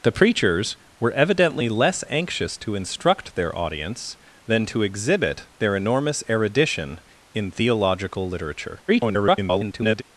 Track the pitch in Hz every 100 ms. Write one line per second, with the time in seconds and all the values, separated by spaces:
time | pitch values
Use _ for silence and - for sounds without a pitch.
0 | 123 - 214 226 104 85 101 - - _
1 | 117 - 156 185 170 135 120 110 151 185
2 | - 147 170 - 82 - - 101 92 -
3 | 165 190 - - 85 82 85 78 78 123
4 | - - - - - 113 110 117 104 98
5 | 113 196 98 71 - _ 110 98 101 127
6 | 147 143 - 113 107 110 151 - 73 80
7 | - - _ 110 98 - 117 113 95 92
8 | 95 - 92 87 80 73 - - - 233
9 | - 104 101 - 95 92 104 - 110 107
10 | -